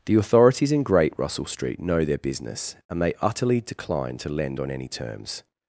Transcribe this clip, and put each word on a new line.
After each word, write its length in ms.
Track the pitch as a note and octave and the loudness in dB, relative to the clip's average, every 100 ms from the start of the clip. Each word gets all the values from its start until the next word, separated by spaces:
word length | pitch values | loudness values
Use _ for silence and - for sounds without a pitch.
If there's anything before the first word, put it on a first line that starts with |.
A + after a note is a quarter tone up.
The 100 | - | 4
authorities 560 | G#2+ G2+ A#2 B2 C3 C#3+ | 2 6 8 8 6 0
in 100 | D3 | 0
Great 320 | B2+ F#2 D#2 - | 4 4 4 0
Russell 280 | C#2 - | -6 -4
Street 340 | D2 - C2 - | -8 -6 -6 -4
know 240 | F2 E2 | -2 0
their 140 | D2+ C#2+ | 0 -2
business, 580 | C2+ C2 A#1 - - - _ | -4 -6 -8 -10 -12 -14 _
and 100 | E2+ | -2
they 120 | E2+ - | -2 0
utterly 400 | - - B2 A#2+ | -4 0 0 0
decline 560 | A2+ - - D#2 B1+ B1+ | -2 -12 -6 -4 -4 -8
to 100 | - | -6
lend 300 | D2+ C#2+ C2 | -4 -4 -4
on 140 | C2+ | -6
any 160 | C2 C2 | -6 -8
terms. 560 | - A#1+ G#1 G#1 - _ _ | -10 -10 -10 -12 -14 _ _